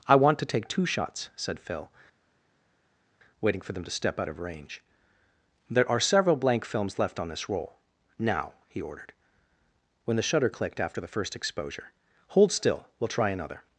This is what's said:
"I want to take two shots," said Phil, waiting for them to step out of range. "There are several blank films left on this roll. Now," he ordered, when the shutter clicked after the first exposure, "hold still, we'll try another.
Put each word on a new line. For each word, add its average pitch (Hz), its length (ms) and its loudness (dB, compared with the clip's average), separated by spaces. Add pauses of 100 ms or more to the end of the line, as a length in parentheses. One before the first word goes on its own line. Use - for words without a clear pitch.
"I 135 80 10
want 147 240 6
to 147 60 -2
take 113 220 -2
two - 180 -2
shots," - 500 -6
said - 240 -6
Phil, - 320 -8 (1500)
waiting 95 220 2
for - 100 -10
them 92 120 -6
to - 60 -12
step - 280 -2
out 92 100 -2
of 78 120 -10
range. 80 420 -12 (880)
"There 120 200 4
are 117 100 4
several 185 360 4
blank 123 280 2
films 101 340 -4
left 101 220 0
on 85 80 -4
this 78 200 -8
roll. 92 280 -4 (420)
Now," 104 360 -2 (140)
he - 120 -8
ordered, 76 320 -10 (920)
when 117 120 0
the 110 60 2
shutter 135 280 2
clicked - 300 -6
after 85 200 -4
the 85 80 -10
first 95 300 -6
exposure, - 560 -8 (360)
"hold 196 240 6
still, - 340 0 (120)
we'll 113 100 -4
try 107 220 0
another. 78 320 -6 (160)